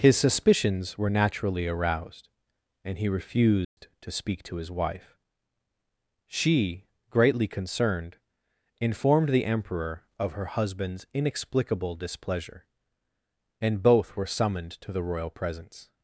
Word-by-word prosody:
His 135 -3 +9
suspicions 105 - +4
were 105 0 0
naturally 100 -3 +1
aroused 85 -1 -3 0.6
and 95 +1 -6
he 105 -1 0
refused 95 +1 +1
to - - -12
speak 95 -2 -4
to 90 - -10
his 85 +1 -7
wife. 90 -1 -5 1.1
She, 100 - +1 0.2
greatly 120 -2 +5
concerned, 90 -3 -2 0.6
informed 140 +7 +3
the 130 -2 +4
Emperor 90 -7 -3
of 100 - -2
her 100 -2 -6
husband's 95 -2 -4
inexplicable 125 - -1
displeasure, 90 0 -7 0.9
and 110 -2 -1
both 120 -3 +6
were 100 -1 -3
summoned 95 -6 -1
to 100 - -11
the 90 -2 -2
royal 85 -1 -4
presence. 85 -2 -9
95 Hz, 120 wpm, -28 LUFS, 90-115 Hz, 1.1 s, His